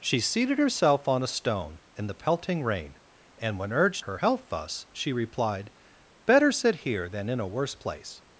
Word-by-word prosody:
She 130 - +2
seated 250 - +2
herself 175 - +4
on 130 -1 +3
a 130 - -1
stone, 95 -11 -3 0.2
in 105 - -6
the 100 - -8
pelting 170 0 -1
rain, 95 - -3 0.4
and 110 -4 -4
when 100 +2 -5
urged 180 +9 +3
her - - -7
health 245 +7 +1
thus, - - -6
she 145 - -3
replied," 115 -4 -3 0.5
Better 280 +5 +8
sit 240 -3 +3
here 105 -10 -3
than 100 +4 -7
in 125 0 -1
a 105 - -3
worse 130 +8 -3
place." - - -10
130 Hz, 185 wpm, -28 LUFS, -, 0.5 s, Better